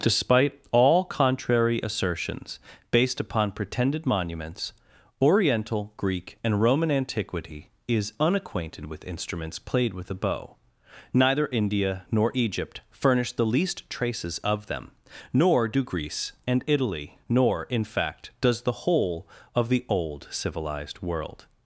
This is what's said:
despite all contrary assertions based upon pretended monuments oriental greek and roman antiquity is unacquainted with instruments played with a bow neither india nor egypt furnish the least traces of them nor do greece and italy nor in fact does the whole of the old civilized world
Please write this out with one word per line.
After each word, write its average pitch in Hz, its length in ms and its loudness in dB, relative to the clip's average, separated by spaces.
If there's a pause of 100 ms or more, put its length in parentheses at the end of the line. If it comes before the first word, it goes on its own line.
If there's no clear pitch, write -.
despite 127 580 2 (120)
all 143 340 4
contrary 120 760 2
assertions - 760 -4 (300)
based 123 300 2
upon 107 320 0
pretended 131 560 -2
monuments 85 680 -2 (480)
oriental 120 760 2
greek 95 480 -4
and 107 160 2
roman 139 300 4
antiquity 92 800 -4 (180)
is 107 320 0
unacquainted 95 680 -2
with 78 180 -10
instruments 82 540 -6
played 123 340 -2
with 92 160 -10
a 95 60 -4
bow 92 400 -4 (580)
neither 135 380 2
india 98 580 0
nor 110 240 2
egypt 110 560 -4
furnish 127 440 0
the 117 120 0
least 135 460 -2
traces 117 480 -4
of 104 260 -2
them 64 240 -8 (440)
nor 135 340 4
do 127 160 0
greece 80 480 -6 (160)
and 127 180 0
italy 107 540 -2 (100)
nor 117 360 2
in 117 180 -2
fact - 480 -4 (100)
does 120 220 2
the - 260 -2
whole 95 380 0 (260)
of 117 160 0
the 123 180 2
old 82 440 -2
civilized 76 720 -6
world 82 420 -6 (200)